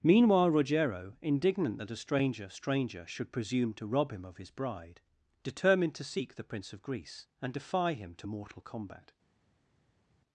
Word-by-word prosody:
Meanwhile 185 +1 +8
Rogero, 145 - +2
indignant 160 - +2
that 110 +1 -9
a - - -6
stranger 125 -4 -1
stranger 120 -6 -3
should - - -8
presume 120 -1 -1
to 110 - -10
rob 140 +7 +1
him 95 -4 -10
of 90 -2 -16
his 95 -2 -14
bride, 90 -11 -8 0.4
determined 180 +3 +4
to - - -8
seek 135 -3 -5
the 115 - -10
Prince 105 -3 -10
of 105 - -15
Greece, 130 -2 -9
and 125 - -6
defy 170 +5 0
him 95 - -12
to 100 - -12
mortal 105 0 -10
combat. 105 -6 -12
125 Hz, 160 wpm, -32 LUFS, 105-150 Hz, 0.4 s, Meanwhile